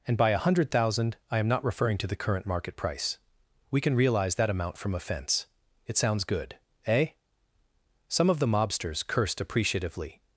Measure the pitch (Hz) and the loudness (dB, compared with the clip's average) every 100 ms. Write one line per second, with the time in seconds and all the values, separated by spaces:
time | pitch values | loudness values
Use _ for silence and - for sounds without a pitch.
0 | - 117 113 101 180 175 147 123 113 107 | -2 2 4 4 2 2 2 2 2 2
1 | 113 - _ 113 107 127 120 - 120 101 | -2 -4 _ 0 2 0 -2 0 0 0
2 | 95 101 - 95 98 87 - - 87 71 | -2 -4 0 -2 0 -4 -4 -6 -6 -4
3 | - - _ _ _ _ _ 139 151 123 | -8 -8 _ _ _ _ _ 0 2 2
4 | 127 110 95 90 110 95 87 - 101 90 | 4 2 0 0 0 0 -4 -4 -4 -4
5 | - 78 71 - - _ _ _ - 110 | -4 -8 -4 -4 -6 _ _ _ -6 -2
6 | 117 107 92 90 - - _ _ - 117 | 0 0 -2 -4 -4 -14 _ _ 0 2
7 | 156 _ _ _ _ _ _ _ _ _ | 2 _ _ _ _ _ _ _ _ _
8 | _ - 175 160 131 104 110 - 85 76 | _ 2 2 4 2 2 0 -2 -6 -6
9 | - - 101 - 98 120 101 95 87 90 | -2 -2 -2 -4 -2 0 0 -2 -4 -6
10 | 78 - _ | -10 -12 _